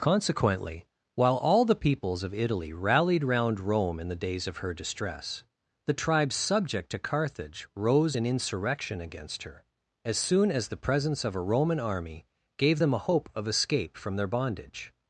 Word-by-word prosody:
Consequently 115 - +1 0.3
while 125 +1 +4
all 175 - +5
the 225 -3 +3
peoples 95 - 0
of 95 - -6
Italy 105 -8 -2
rallied 155 - +3
round 120 -4 +1
Rome 95 -4 0
in 85 - -8
the 90 -1 -7
days 90 0 -3
of - - -7
her 90 -2 -5
distress, 80 - -6 0.4
the 150 - +2
tribes 150 -4 +2
subject 190 - 0
to - - -5
Carthage 140 - -4
rose 135 +8 +3
in 115 -2 0
insurrection 115 -7 -2
against 85 -2 -9
her - - -14 0.4
as 110 -2 -2
soon 195 +2 +4
as 120 - -1
the - - -10
presence 145 +1 0
of 115 -5 -2
a 95 - -3
Roman 150 - +2
army 85 -7 -5 0.3
gave 150 +3 +4
them 155 -5 +3
a 115 - -3
hope 165 -5 +1
of 110 0 -6
escape 110 - +1
from 100 -2 -6
their 100 -1 -1
bondage. 120 -1 -5
120 Hz, 175 wpm, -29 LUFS, 95-150 Hz, 0.4 s, all